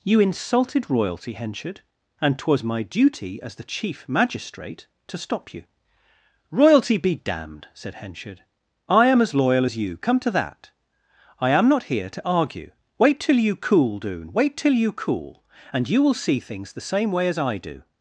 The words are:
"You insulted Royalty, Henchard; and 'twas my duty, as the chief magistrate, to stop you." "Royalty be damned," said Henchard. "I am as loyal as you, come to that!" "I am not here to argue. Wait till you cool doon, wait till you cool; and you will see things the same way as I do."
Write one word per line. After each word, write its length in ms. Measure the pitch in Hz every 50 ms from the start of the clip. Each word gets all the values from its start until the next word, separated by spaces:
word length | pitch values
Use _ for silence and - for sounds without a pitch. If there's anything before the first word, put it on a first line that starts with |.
| _
"You 160 | 190 214 220
insulted 680 | 202 196 175 - - - - 247 254 - - 277 233 -
Royalty, 440 | 135 117 107 95 87 80 - 123 104
Henchard; 480 | 104 117 110 107 - - 165 202 - _ _ _ _ _ _ _ _
and 180 | 156 143 139
'twas 260 | 139 - 160 147 131 113
my 180 | 113 113 113
duty, 580 | 110 98 - 196 262 285 - - - 92 95 - -
as 120 | - -
the 80 | - -
chief 460 | - - - - 202 147 - - -
magistrate, 800 | 131 170 240 240 - 110 - - - - 80 95 - - - _ _ _ _
to 120 | - -
stop 360 | 175 - - 240 196 _ - -
you." 100 | 87 - _ _ _ _ _ _ _ _ _ _ _ _ _ _ _ _ _
"Royalty 480 | 151 208 285 311 311 277 - - 226
be 180 | 180 135 185 165
damned," 520 | 113 _ - 87 80 80 78 76 76 - _ _
said 200 | - - 101 92
Henchard. 480 | - 101 98 90 - - 107 95 90 _ _ _ _ _ _ _ _ _ -
"I 180 | 180 214 240
am 140 | 254 262 240
as 140 | 233 - -
loyal 300 | 139 135 127 127 131 127
as 140 | 123 110
you, 200 | 113 104 95 85
come 220 | 82 - - 254 254
to 100 | - 240
that!" 400 | 190 165 101 71 - _ - _ _ _ _ _ _ _ _ _ _ _ _ _ _ _
"I 80 | 127 127
am 180 | 139 165 214
not 240 | 254 294 254 - -
here 180 | 143 107 90 98
to 120 | - - -
argue. 460 | 180 180 175 160 - - 90 76 73 _ _ _ _ _
Wait 220 | _ 214 285 285 -
till 180 | - - 285
you 200 | 247 220 214 190
cool 420 | - - - 220 170 135 113 104 101
doon, 320 | - 104 92 85 82 80
wait 240 | 101 208 285 285 285
till 180 | - - 294 269
you 200 | 233 226 220 -
cool; 500 | - - - 131 85 73 69 69 _ _ _ _ - - - -
and 160 | 127 123 110
you 140 | 185 269 285
will 120 | 294 262
see 240 | - - - 147 120
things 340 | - - 117 95 98 - -
the 80 | -
same 300 | - - 185 202 226 214
way 160 | 185 180 180
as 120 | 180 165 160
I 180 | 143 127 110
do." 240 | 98 - 82 71 67 _ _ _ _